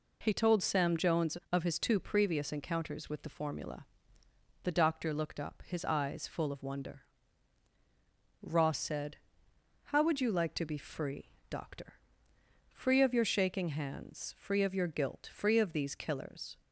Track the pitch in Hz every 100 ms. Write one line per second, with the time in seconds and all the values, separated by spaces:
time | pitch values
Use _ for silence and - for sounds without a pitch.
0 | _ _ - 202 226 214 - 190 175 165
1 | 180 170 165 - _ 180 170 - - 208
2 | - 208 202 156 147 147 - 165 160 147
3 | - 151 - - 147 147 - - - _
4 | _ - _ _ _ _ - - 160 -
5 | 160 151 156 - 151 - - 175 - 151
6 | 139 147 - - 151 139 135 139 139 139
7 | _ _ _ _ _ _ _ _ _ _
8 | _ _ _ _ - 165 160 151 - 151
9 | 147 - _ _ _ _ _ _ - 294
10 | 311 294 254 180 165 - 160 151 - -
11 | 143 143 - _ _ - - - - -
12 | _ _ _ _ _ _ _ - 262 262
13 | 262 240 226 - 185 190 175 147 143 139
14 | - - - - - 202 196 190 175 151
15 | 135 - - - 208 226 196 156 139 -
16 | - 135 - - - - _